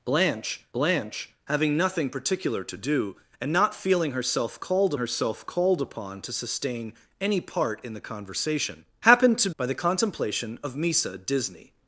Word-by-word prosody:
Blanche - - +1
blanche, - - -1
having 150 +1 +2
nothing 170 -5 +1
particular 135 - -2
to 90 - -8
do, 105 -2 -1 0.2
and 145 - -2
not 200 +5 +4
feeling 175 -6 +1
herself 125 -2 -1
called 190 -2 +2
herself 115 -3 -2
called 180 -2 +2
upon 100 -6 -7
to 120 - -7
sustain 120 -1 -3 0.3
any 200 -1 +1
part 110 -8 -3
in 120 -3 -8
the 105 - -10
conversation, 115 +9 -3 0.2
happened 240 0 +8
to 200 -5 +5
by 125 - -1
the 135 - -2
contemplation 170 - -1
of 135 -2 -6
Misa 155 - +1
Disney. 125 -10 -3
140 Hz, 150 wpm, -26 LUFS, 115-180 Hz, 0.3 s, happened